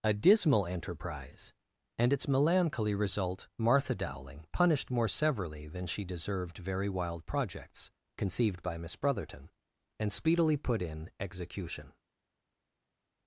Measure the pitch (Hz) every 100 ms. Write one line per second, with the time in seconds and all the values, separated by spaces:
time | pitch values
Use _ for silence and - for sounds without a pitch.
0 | 107 104 160 214 160 113 87 90 - 82
1 | 82 76 67 - - _ _ _ _ -
2 | 120 135 - 135 151 185 170 - 107 101
3 | 101 - 92 92 - - 113 139 - 98
4 | 85 69 67 73 - - 175 151 - 120
5 | 113 - 156 120 85 78 78 90 90 -
6 | 92 87 - 95 87 - 87 95 101 92
7 | 87 85 - 143 117 82 - - - _
8 | _ - 98 - 113 90 90 82 82 -
9 | 143 117 - 73 71 _ _ _ _ _
10 | 104 - 160 170 160 147 - 113 85 80
11 | 80 _ 98 87 87 - 87 - 73 _
12 | _ _ _ _ _ _ _ _ _ _
13 | _ _